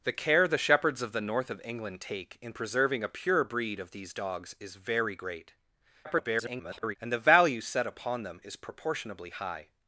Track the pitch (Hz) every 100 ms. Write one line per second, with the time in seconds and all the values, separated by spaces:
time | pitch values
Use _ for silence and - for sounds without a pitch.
0 | - - 156 156 180 156 - 147 160 123
1 | 120 113 104 117 127 101 117 117 107 90
2 | - 101 87 - 117 - 113 117 135 131
3 | 107 - 180 185 120 120 113 98 90 101
4 | 92 - 98 90 90 - 101 98 95 117
5 | 113 95 92 85 - _ _ _ _ _
6 | - 165 - 113 113 123 123 - 113 101
7 | 117 120 113 170 175 117 - 131 117 -
8 | 123 123 101 82 101 - - - 160 151
9 | 113 92 87 - 95 80 78 _